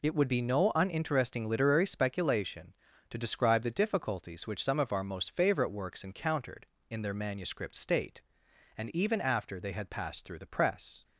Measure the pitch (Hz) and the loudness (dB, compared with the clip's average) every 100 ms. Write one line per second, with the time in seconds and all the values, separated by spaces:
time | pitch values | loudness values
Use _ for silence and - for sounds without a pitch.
0 | 151 160 135 123 120 131 196 - 190 165 | 0 2 2 2 2 4 4 4 2 0
1 | 165 139 123 120 110 113 139 147 190 - | 2 2 2 0 0 4 4 4 2 2
2 | 131 - 160 113 98 - 90 - _ _ | 0 2 2 2 0 -8 -16 -20 _ _
3 | _ 117 117 - 117 113 117 117 214 - | _ -4 -2 2 6 6 4 0 2 2
4 | - 92 - 85 - 101 - 147 135 98 | -2 -4 -6 -8 -6 -2 0 0 0 -2
5 | 98 95 - - 185 175 110 101 92 - | -2 -4 -4 2 2 4 0 -2 -6 -6
6 | 95 - 160 156 - - - _ _ 110 | -8 -4 -2 -2 -4 -14 -18 _ _ -4
7 | 104 101 104 101 92 - 95 - - 170 | -2 -2 -4 -4 -6 -6 -4 -4 0 0
8 | - - _ _ _ _ _ - 113 165 | 0 -12 _ _ _ _ _ -8 -4 -2
9 | 202 214 135 117 - 95 98 92 101 - | 0 0 0 0 -2 -6 -4 -4 -6 -6
10 | 85 - - 82 - - 143 - - - | -6 -8 -10 -12 -8 0 0 0 -8 -10
11 | _ | _